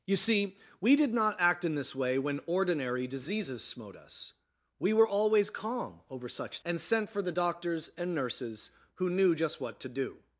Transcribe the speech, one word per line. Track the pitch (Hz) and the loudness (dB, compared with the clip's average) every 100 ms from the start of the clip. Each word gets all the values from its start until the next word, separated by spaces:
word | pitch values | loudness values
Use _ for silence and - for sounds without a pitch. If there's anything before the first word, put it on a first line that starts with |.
You | - | 2
see, | 190 - 214 196 - - - | 2 4 2 0 -6 -20 -2
we | 220 | 4
did | 277 285 | 6 4
not | 226 214 196 | 2 0 4
act | 175 170 | 2 4
in | 170 | 0
this | 147 131 | 0 -2
way | 135 127 131 | 0 0 2
when | 139 143 | 0 -4
ordinary | - 180 185 160 127 127 127 | -2 0 0 0 -2 -2 -4
diseases | 135 - 214 165 120 | -4 -2 -2 -4 -6
smote | - 123 107 | -6 -6 -10
us. | 85 73 - - _ _ _ _ _ | -14 -8 -8 -8 _ _ _ _ _
We | 196 | 2
were | 220 220 | 4 4
always | 202 214 214 202 | 4 4 4 2
calm | - 214 247 123 85 _ | -4 -4 -4 -6 -10 _
over | 131 120 | -10 -6
such | - 120 - | -4 -6 -6
and | 170 170 | -4 -2
sent | - 226 208 | 0 0 0
for | 202 | -4
the | 180 | -2
doctors | 175 175 170 175 165 - - | 0 -2 -2 -4 -4 -6 -6
and | 180 | -4
nurses | 165 127 - 120 110 - _ _ | -2 -2 -4 -6 -6 -10 _ _
who | - 180 | -4 -2
knew | 180 190 | 2 2
just | 156 156 - | 4 0 -2
what | 123 - | -6 -6
to | 131 | -8
do. | 131 120 - _ | -4 -4 -6 _